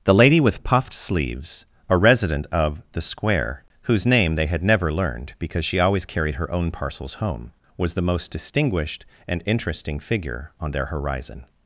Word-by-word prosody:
The 95 0 +6
lady 135 +10 +9
with 120 -9 +2
puffed 125 0 +1
sleeves 70 -5 -3 0.2
a 95 - +4
resident 95 - +5
of 75 -3 0
"the - - -4
Square," 65 +3 -1 0.2
whose 110 -6 +1
name 115 -10 +5
they 80 -1 0
had 85 +1 -3
never 95 -6 +4
learned, 75 -9 -4
because 85 - -5
she 90 +3 +1
always 95 +1 +3
carried 80 -4 -2
her 85 -1 -5
own 85 -1 -2
parcels 65 -5 -8
home - - -6 0.3
was 85 -2 -1
the 95 - -2
most 90 0 -2
distinguished 85 - -1 0.2
and 85 -1 -4
interesting 85 -8 -2
figure 75 - -5
on 80 -2 -5
their 70 -2 -2
horizon. 70 -4 -6
85 Hz, 175 wpm, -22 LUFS, 75-95 Hz, 0.3 s, lady